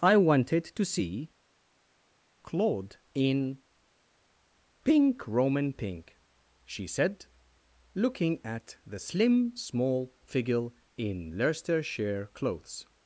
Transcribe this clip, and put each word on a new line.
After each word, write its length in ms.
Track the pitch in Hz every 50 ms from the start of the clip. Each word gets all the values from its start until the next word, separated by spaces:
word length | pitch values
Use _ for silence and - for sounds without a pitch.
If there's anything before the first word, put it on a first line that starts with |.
"I 160 | - 185 214
wanted 460 | 208 185 160 147 135 123 - 160 165 165
to 200 | - _ - 202
see 460 | - - - 98 85 90 113 156 - _ _ _ _ _ _ _ _ _ _ _ _ _ _ _ _ _ _ _ _ _ _ -
Claude 540 | - - 165 214 214 131 98 95 98 - - _ _ _
in 460 | 139 135 135 135 139 135 131 135 135 _ _ _ _ _ _ _ _ _ _ _ _ _ _ _ _ _ _ _ _ _ _ _ _ _
pink 440 | - 311 302 277 277 247 - -
Roman 460 | - 107 120 131 135 139 143 143 143
pink," 460 | 131 - 120 98 90 82 82 - _ _ _ _ _ _ _ _ _ _ _
she 240 | - - - 95
said, 380 | 87 - - 147 190 202 _ - _ _ _ _ _ _ _ _ _ _ _ _ _ _
looking 460 | 180 220 254 254 - 175 165 165 - -
at 340 | 110 113 113 _ - - _ _
the 140 | 110 104 98
slim, 560 | - - - 180 220 247 240 247 247 240 240
small 580 | - - - - 120 123 135 131 127 131 127 _ _ _
figure 460 | - - 131 120 123 120 120 120 120 _ _ _ _ _
in 400 | - 113 104 95 90 85 80 80
Leicestershire 920 | 95 120 151 160 - - - 170 160 147 - - - 107 101 101 98 101 104 _
clothes. 540 | - 139 123 90 80 - - - - - _ _ _ _